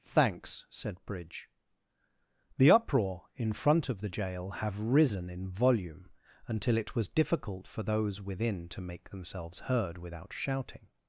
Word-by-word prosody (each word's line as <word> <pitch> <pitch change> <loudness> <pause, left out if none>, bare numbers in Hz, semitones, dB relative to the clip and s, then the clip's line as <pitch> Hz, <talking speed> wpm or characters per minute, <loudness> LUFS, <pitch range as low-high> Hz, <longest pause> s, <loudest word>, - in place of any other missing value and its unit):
"Thanks," - - +2
said 90 - -2
Bridge. 90 -5 -9 1.1
The 135 +3 +9
uproar 105 - +3
in 110 -3 -2
front 150 +6 +3
of 110 -6 -3
the 105 - -3
jail 95 -1 -5
have 105 +2 -4
risen 110 - +4
in 90 +1 -7
volume 95 -5 0 0.4
until 115 +1 +2
it 110 +2 -3
was 115 -5 +4
difficult 105 - -1
for 110 - -6
those 105 -2 0
within 95 -2 -3
to 95 - -3
make 90 -1 -10
themselves 90 -2 -3
heard 105 -10 -1
without 85 -1 -11
shouting. 135 -1 -5
100 Hz, 145 wpm, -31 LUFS, 90-115 Hz, 1.1 s, The